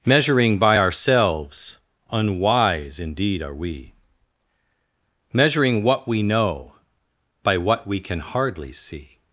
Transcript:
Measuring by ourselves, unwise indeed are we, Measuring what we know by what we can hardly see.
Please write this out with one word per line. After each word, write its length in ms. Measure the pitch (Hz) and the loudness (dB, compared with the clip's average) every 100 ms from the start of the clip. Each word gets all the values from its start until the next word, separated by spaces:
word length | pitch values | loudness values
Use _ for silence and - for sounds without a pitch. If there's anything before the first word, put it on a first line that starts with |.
Measuring 540 | - 143 147 131 117 98 | 4 2 4 2 2 4
by 220 | 107 107 | 4 4
ourselves, 1000 | 92 - - 127 101 78 73 - - - _ _ _ | 2 0 2 4 2 0 -8 -14 -18 -18 _ _ _
unwise 920 | 113 107 92 98 123 107 82 71 73 | -2 -2 0 2 2 2 0 -8 -10
indeed 420 | 82 78 101 92 | -10 -4 -4 -4
are 120 | 71 | -8
we, 400 | 71 87 73 - _ _ _ _ _ _ _ _ _ _ _ _ _ _ | -8 -8 -8 -14 _ _ _ _ _ _ _ _ _ _ _ _ _ _
Measuring 500 | 120 151 147 131 113 | 2 2 2 2 2
what 240 | 110 135 - | 2 0 -2
we 160 | 110 | -2
know 520 | 104 110 104 71 65 _ _ _ _ _ _ _ | 0 0 0 -4 -12 _ _ _ _ _ _ _
by 140 | - 95 | 0 0
what 280 | 90 113 | 0 -2
we 140 | 101 98 | -2 -6
can 220 | - 85 | -4 -8
hardly 500 | - 127 131 85 69 | -4 -4 -4 -6 -14
see. 480 | - - 76 71 _ _ | -14 -14 -16 -16 _ _